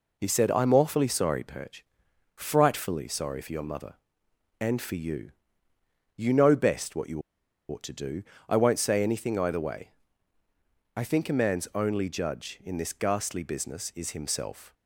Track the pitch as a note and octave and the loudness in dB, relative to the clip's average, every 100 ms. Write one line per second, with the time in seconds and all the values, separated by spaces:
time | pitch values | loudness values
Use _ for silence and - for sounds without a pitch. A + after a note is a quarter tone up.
0 | _ _ G2 - A2 - B2+ B2+ D#3 D3+ | _ _ -2 2 4 4 6 6 6 2
1 | C3 - F2 C2+ A#1+ B1+ - - _ _ | 0 0 0 0 -6 -12 -14 -18 _ _
2 | _ _ _ - - D3+ D3 - - E2 | _ _ _ -14 0 6 6 4 -4 -4
3 | B1 - D2 C2+ - D#2+ D2+ C#2+ G#1 - | -6 -6 -6 -6 -8 -8 -6 -8 -10 -18
4 | _ _ _ _ _ _ A2+ A#2+ - F2+ | _ _ _ _ _ _ -2 -2 -4 -6
5 | D#2+ D2 G#1 _ _ _ _ _ _ _ | -4 -6 -10 _ _ _ _ _ _ _
6 | _ - A#2 C3 C#3+ C#3 A#2 C2+ - D#2+ | _ -4 2 6 8 8 4 0 -6 -6
7 | - D#2 - _ _ _ - D2+ - C2+ | -6 -8 -10 _ _ _ -12 -12 -12 -10
8 | C#2 D#2+ - - - A2 A#2+ A2 - G#2 | -8 -8 -10 -20 0 4 4 4 2 2
9 | G#2 A2+ A#2+ G#2 F2+ E2+ D2+ G1+ - _ | 2 0 -2 0 0 0 -4 -8 -14 _
10 | _ _ _ _ _ _ _ _ _ - | _ _ _ _ _ _ _ _ _ -8
11 | A#2+ D#3 - C#3 A2 F2+ - G2+ G#2+ G#2 | 0 0 2 2 4 2 -2 -2 0 0
12 | F#2 E2+ E2 B1+ - - F#2+ F2 E2 - | -2 -2 -4 -4 -10 -14 -8 -4 -4 -2
13 | G2+ G#2 - F2+ D#2 C#2+ - D2 - - | 0 0 -2 -6 -6 -6 -6 -8 -10 -8
14 | E2 D#2+ D2 - G#1+ G1+ - _ | -8 -8 -6 -4 -6 -10 -20 _